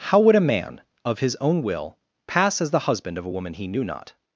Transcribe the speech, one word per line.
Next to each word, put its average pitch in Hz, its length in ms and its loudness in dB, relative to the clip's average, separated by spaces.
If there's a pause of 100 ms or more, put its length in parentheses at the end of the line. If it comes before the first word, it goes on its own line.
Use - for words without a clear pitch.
How 196 140 4
would 220 160 8
a 208 60 6
man, 123 400 0 (240)
of 117 140 -2
his 127 200 0
own 156 220 0
will, 82 360 -4 (280)
pass 190 360 0
as 156 100 -2
the 160 80 2
husband 95 380 -2
of 90 80 -8
a 92 40 -6
woman 92 280 -8
he 95 120 -10
knew 113 160 -4
not?" 71 300 -10 (240)